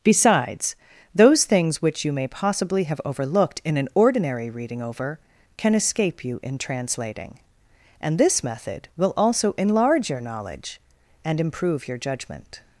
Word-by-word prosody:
Besides, 215 -1 +4 0.4
those 260 - +8
things 165 -7 +2
which 160 -1 0
you 150 - 0
may 135 -2 -3
possibly 195 +4 -1
have 155 -3 -5
overlooked 145 +6 -1
in 155 -2 -1
an 135 -1 -2
ordinary 180 - +2
reading 120 +1 -9
over 130 +6 -7 0.4
can 220 -1 +2
escape 210 - 0
you 125 -1 -6
in 135 +3 -7
translating: 125 -4 -6 0.6
and 155 +1 -2
this 360 - +4
method - - -9
will 190 +2 +1
also 220 -2 +2
enlarge 225 - +3
your 135 -4 -5
knowledge, 110 -4 -10 0.4
and 160 0 -2
improve 165 -2 -3
your 125 0 -7
judgment. 130 0 -9
155 Hz, 145 wpm, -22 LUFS, 130-205 Hz, 0.6 s, those